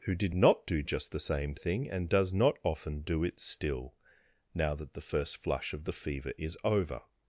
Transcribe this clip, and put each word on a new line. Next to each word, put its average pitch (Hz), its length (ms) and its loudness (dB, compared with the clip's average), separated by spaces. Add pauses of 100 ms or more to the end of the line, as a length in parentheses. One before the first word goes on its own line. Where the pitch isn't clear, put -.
Who 95 100 0
did 90 180 0
not 98 340 6
do 78 160 0
just - 300 -4
the 76 80 -4
same 71 340 -2
thing, 92 360 -2
and 90 180 -2
does 95 240 4
not 110 320 4
often 76 380 -2
do 80 220 0
it - 160 -2
still, 65 560 -4 (580)
now 78 220 2
that 73 180 -10
the - 80 -8
first - 360 -2
flush - 360 -2
of 76 100 -8
the - 100 -4
fever 69 440 -4
is 80 260 -4
over? 90 380 0 (260)